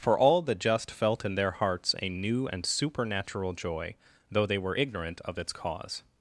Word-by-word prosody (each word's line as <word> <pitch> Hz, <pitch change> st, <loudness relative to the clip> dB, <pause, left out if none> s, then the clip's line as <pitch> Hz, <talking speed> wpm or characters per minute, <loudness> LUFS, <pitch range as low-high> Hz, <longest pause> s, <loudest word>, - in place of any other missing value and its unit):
For -, -, +5 dB
all 140 Hz, +7 st, +8 dB
the 170 Hz, -, 0 dB
just 110 Hz, +4 st, +1 dB
felt 110 Hz, 0 st, +1 dB
in 100 Hz, -2 st, -2 dB
their 100 Hz, -1 st, +2 dB
hearts 90 Hz, -1 st, +2 dB
a 95 Hz, -, -1 dB
new 110 Hz, +8 st, -1 dB
and 90 Hz, -4 st, -5 dB
supernatural 100 Hz, -10 st, -1 dB
joy, 85 Hz, -1 st, -5 dB, 0.4 s
though 105 Hz, 0 st, +3 dB
they 100 Hz, -1 st, +2 dB
were 95 Hz, -1 st, -3 dB
ignorant 90 Hz, -12 st, -2 dB
of -, -, -8 dB
its -, -, -3 dB
cause. -, -, -6 dB
100 Hz, 195 wpm, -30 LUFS, 90-115 Hz, 0.4 s, all